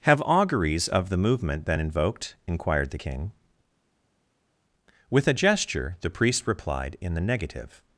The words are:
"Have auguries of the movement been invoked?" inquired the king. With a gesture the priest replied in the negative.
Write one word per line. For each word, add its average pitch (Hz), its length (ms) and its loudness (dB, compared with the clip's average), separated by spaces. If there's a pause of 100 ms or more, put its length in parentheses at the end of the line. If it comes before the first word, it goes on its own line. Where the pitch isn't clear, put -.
"Have 147 180 6
auguries 113 640 2
of 92 220 0
the 95 80 0
movement 92 460 0
been 82 160 0
invoked?" 80 600 -2 (100)
inquired 78 440 -2
the 71 60 -10
king. 71 360 -8 (1800)
With 139 160 4
a 143 80 4
gesture 90 680 0
the 85 80 -2
priest - 360 0
replied 71 560 -4
in 85 140 -4
the 82 60 0
negative. 95 600 -6 (160)